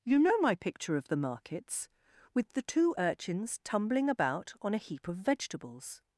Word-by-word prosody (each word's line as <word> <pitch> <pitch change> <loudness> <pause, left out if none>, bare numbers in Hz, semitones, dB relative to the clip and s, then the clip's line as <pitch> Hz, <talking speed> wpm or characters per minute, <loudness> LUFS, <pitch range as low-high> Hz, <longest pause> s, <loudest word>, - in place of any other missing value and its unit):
You 265 +3 +5
know 355 +9 +8
my 305 - +5
picture 165 -2 -3
of 140 - -6
the 155 -2 +1
markets, 135 - -4 0.5
with 245 -2 0
the 265 - -1
two 330 +6 +3
urchins 180 +5 -1
tumbling 250 +6 +2
about 275 - 0
on 205 -1 -1
a 220 0 -1
heap 155 -1 -9
of 175 - -4
vegetables? 160 - -3
210 Hz, 175 wpm, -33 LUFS, 160-265 Hz, 0.5 s, know